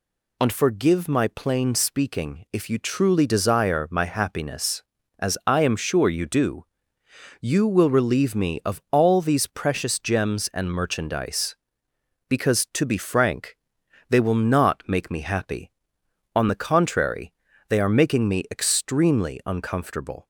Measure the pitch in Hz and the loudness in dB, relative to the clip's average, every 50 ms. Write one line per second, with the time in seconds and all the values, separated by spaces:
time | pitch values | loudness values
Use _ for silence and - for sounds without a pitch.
0 | _ _ _ _ _ _ _ _ 127 120 - - 147 135 110 95 123 156 180 180 | _ _ _ _ _ _ _ _ -2 -2 2 2 0 0 0 2 2 2 2 2
1 | 175 160 143 127 113 110 _ - - 139 127 127 127 127 120 - - - _ 139 | 0 -2 0 0 0 0 _ -4 -4 -2 -2 0 0 0 0 0 -2 -2 _ -2
2 | 139 - - - 80 73 71 78 92 _ - 107 - - 113 113 - - - - | -4 -2 -4 -6 -6 -6 -10 -14 -14 _ -8 -8 -6 -4 -6 -6 -6 -8 -2 0
3 | 190 190 185 165 151 113 113 104 90 117 117 117 110 98 85 78 76 78 87 87 | 2 2 4 4 2 2 2 2 2 2 2 2 2 0 0 -2 -2 -2 -2 -2
4 | 87 87 85 107 104 95 _ 87 78 73 65 - - - - - _ _ _ _ | -2 -2 -2 -4 -4 -4 _ -8 -8 -8 -8 -6 -6 -6 -6 -6 _ _ _ _
5 | _ _ _ - - 98 87 - _ - 127 156 160 131 113 101 - - - 180 | _ _ _ -6 -4 -4 -4 -2 _ 0 2 2 2 2 0 0 -2 0 2 2
6 | 147 98 82 82 85 76 - 139 139 87 - - - _ _ _ _ _ _ _ | 2 2 0 -2 -6 -2 -2 0 0 -2 -4 -8 -16 _ _ _ _ _ _ _
7 | _ _ - - - - - _ - 117 143 196 214 220 190 180 170 147 131 135 | _ _ -20 -20 -20 -20 -18 _ -4 0 0 2 2 4 4 4 4 6 4 4
8 | 123 117 123 131 143 127 107 107 95 87 82 - _ - 98 - _ _ - 147 | 4 4 2 2 2 0 0 0 0 0 -2 -2 _ -6 -6 -6 _ _ 2 4
9 | 160 180 185 185 160 156 151 135 - - _ - - 147 139 - - 123 - - | 4 6 4 2 2 2 0 0 0 -2 _ -4 -4 -2 -2 -2 -4 -4 -4 -4
10 | - - 117 110 107 107 104 104 - - - - 92 90 87 87 90 - - - | -2 0 0 0 2 0 -2 -2 -4 -6 -4 -4 -4 -2 -2 -2 -2 -4 -4 -6
11 | 82 76 78 69 65 - - - - - - _ _ _ _ _ _ _ _ _ | -6 -6 -6 -6 -8 -6 -6 -6 -6 -6 -8 _ _ _ _ _ _ _ _ _
12 | _ _ _ _ _ _ 131 123 - 143 123 - - _ - - 156 120 113 92 | _ _ _ _ _ _ -4 0 0 0 0 0 -2 _ -4 -4 -2 -2 -2 -4
13 | - - - 120 127 107 71 64 - - _ _ _ _ _ _ _ _ _ _ | -4 -2 0 0 0 0 -2 -4 -10 -18 _ _ _ _ _ _ _ _ _ _
14 | _ _ 123 127 113 113 113 113 113 113 131 143 135 101 - _ - - 95 92 | _ _ 2 4 4 4 2 2 2 4 4 4 4 4 2 _ -4 -2 -2 -2
15 | - - 87 78 73 85 101 92 - - 71 60 - _ _ _ _ _ _ _ | -2 -4 -8 -8 -4 -4 -4 -4 -4 -6 -10 -10 -10 _ _ _ _ _ _ _
16 | _ _ _ _ _ _ _ 113 113 104 101 _ - - 156 170 175 - - - | _ _ _ _ _ _ _ 2 2 2 0 _ -2 0 2 2 2 2 0 -2
17 | 73 64 60 - 60 - _ _ _ _ _ _ _ _ 110 104 101 98 104 127 | -2 -2 -4 -8 -12 -16 _ _ _ _ _ _ _ _ 2 2 2 4 4 4
18 | 165 143 - 127 113 104 95 92 - - - - - - - - - - 131 143 | 4 4 2 0 2 2 0 -2 -2 -6 -8 -4 -2 -2 -2 -2 -2 -2 0 2
19 | 165 170 147 117 90 76 65 - _ - 95 87 - - - 90 85 - - 78 | 2 2 2 2 0 -2 -6 -8 _ -6 -6 -6 -4 -4 -6 -6 -6 -6 -10 -10
20 | 67 - - - _ | -8 -8 -12 -12 _